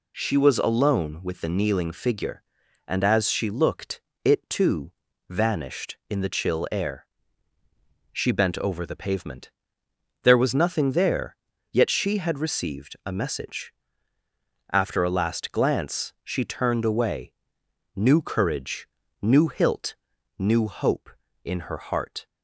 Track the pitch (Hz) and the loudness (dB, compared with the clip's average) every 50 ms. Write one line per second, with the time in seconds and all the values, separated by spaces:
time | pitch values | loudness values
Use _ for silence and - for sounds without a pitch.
0 | _ _ _ - - - 139 143 139 143 123 113 - 113 117 117 135 147 139 95 | _ _ _ -10 -6 0 2 6 6 6 6 6 2 2 2 4 4 4 4 2
1 | 80 76 78 82 92 90 90 - - 82 87 95 104 107 101 92 85 82 80 - | 0 -2 -6 -6 -6 -8 -6 -4 -4 -2 0 2 2 2 2 0 0 -4 -6 -2
2 | - 123 113 95 82 65 55 - _ _ _ _ _ _ _ _ _ - 90 95 | -2 -2 -2 -2 -4 -6 -6 -8 _ _ _ _ _ _ _ _ _ -4 -2 0
3 | 95 101 110 113 107 - - - 117 104 101 127 156 131 92 - - _ - - | 2 4 4 2 2 0 -4 -2 -4 -4 0 0 0 0 0 -4 -12 _ -14 -14
4 | _ _ _ _ _ 131 147 - _ _ - - 196 160 101 78 69 - _ _ | _ _ _ _ _ 2 2 2 _ _ -2 0 2 2 2 0 -4 -10 _ _
5 | _ _ _ _ _ _ 92 90 110 113 107 85 69 64 - - - - - _ | _ _ _ _ _ _ -2 -2 0 0 0 -2 -6 -8 -10 -12 -12 -14 -16 _
6 | _ _ 104 98 95 95 - - - 92 82 80 85 - - 101 87 73 67 65 | _ _ -4 -2 -2 -2 -4 -2 -2 0 0 0 -2 -4 -2 -2 -2 -4 -6 -8
7 | _ _ _ _ _ _ _ _ _ _ _ _ _ _ _ _ _ _ _ _ | _ _ _ _ _ _ _ _ _ _ _ _ _ _ _ _ _ _ _ _
8 | _ _ _ - - 123 107 92 98 90 87 - - 101 87 82 87 - - - | _ _ _ -2 -2 -2 0 2 0 0 0 -2 -4 -4 -4 -4 -6 -8 -8 -8
9 | - 101 98 95 - 76 65 65 - - _ _ _ _ _ _ _ _ _ _ | -4 -4 -4 -4 -4 -10 -12 -12 -16 -20 _ _ _ _ _ _ _ _ _ _
10 | _ _ _ _ _ 123 127 120 127 123 117 139 165 175 - 165 139 135 127 160 | _ _ _ _ _ 6 6 6 6 2 2 2 0 2 2 0 0 2 2 2
11 | 196 175 101 73 60 62 _ _ _ _ _ _ _ _ - - - - - - | 2 2 0 -2 -4 -8 _ _ _ _ _ _ _ _ 4 4 4 4 2 -2
12 | - 202 208 202 160 170 156 135 151 156 - - - 80 69 69 71 - - - | -2 -2 -2 -2 -2 -4 -2 -2 -4 -4 -4 -4 -4 -6 -6 -8 -12 -16 -20 -12
13 | _ 98 92 95 127 143 - - - - - - - - _ _ _ _ _ _ | _ -6 -4 -4 -4 -4 -6 -8 -8 -10 -10 -12 -12 -12 _ _ _ _ _ _
14 | _ _ _ _ _ _ _ _ _ _ _ _ _ - - 98 95 - - 98 | _ _ _ _ _ _ _ _ _ _ _ _ _ 0 0 0 0 0 0 0
15 | 90 90 90 90 85 80 78 - - - - 110 123 147 147 101 78 - - - | 0 0 0 0 -2 -2 -4 -8 -12 -6 -2 0 2 2 2 0 -2 -4 -6 -10
16 | - - _ _ _ - - - 120 - - - 127 123 120 117 110 110 107 117 | -10 -10 _ _ _ -6 -4 -4 -4 -4 -4 -2 0 0 0 2 0 0 0 0
17 | 120 104 78 65 62 - _ _ _ _ _ _ _ _ _ _ _ _ _ 95 | 0 -2 -2 -4 -8 -12 _ _ _ _ _ _ _ _ _ _ _ _ _ 0
18 | 104 123 143 165 - - - - 101 85 76 69 65 - - - - _ _ _ | 4 4 4 4 2 0 0 0 2 2 0 -2 -6 -8 -12 -12 -12 _ _ _
19 | _ _ _ _ - 107 127 143 165 151 - - 185 117 - - - - - _ | _ _ _ _ 2 4 6 6 4 4 2 2 2 2 2 -2 -8 -14 -14 _
20 | _ _ _ _ _ _ _ - 95 104 113 117 110 104 - - - 127 82 - | _ _ _ _ _ _ _ -2 0 2 2 2 2 0 -4 0 0 0 0 0
21 | _ - - _ _ _ _ _ _ - 90 87 - - 80 76 - - 85 80 | _ -20 -20 _ _ _ _ _ _ -6 -6 -4 -4 -6 -8 -10 -6 -4 -4 -4
22 | 65 - _ - - _ _ _ | -4 -6 _ -16 -16 _ _ _